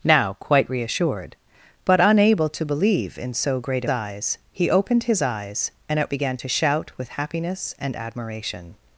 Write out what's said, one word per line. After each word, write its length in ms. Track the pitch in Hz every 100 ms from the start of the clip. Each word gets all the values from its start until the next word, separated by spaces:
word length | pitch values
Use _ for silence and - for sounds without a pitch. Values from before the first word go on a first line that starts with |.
Now 320 | - 151 101 98
quite 300 | - 143 -
reassured, 680 | 127 113 - 170 101 87 - _ _ - _
but 160 | - 185
unable 480 | 190 214 208 202 156
to 160 | -
believe 520 | 151 147 208 175 95 -
in 160 | 123
so 260 | 120 143 131
great 260 | 123 131
a 40 | 156
eyes, 500 | 123 104 101 - - _
he 180 | - 175
opened 340 | 185 196 240
his 160 | 233 214
eyes 500 | 131 110 101 104 - _ -
and 100 | 151
at 140 | 143
began 300 | 139 139 127
to 120 | 131
shout 440 | - 151 151 170 -
with 120 | 127
happiness 680 | - 151 170 170 185 - -
and 160 | 135
admiration. 840 | 120 113 120 113 110 - 90 87 98 _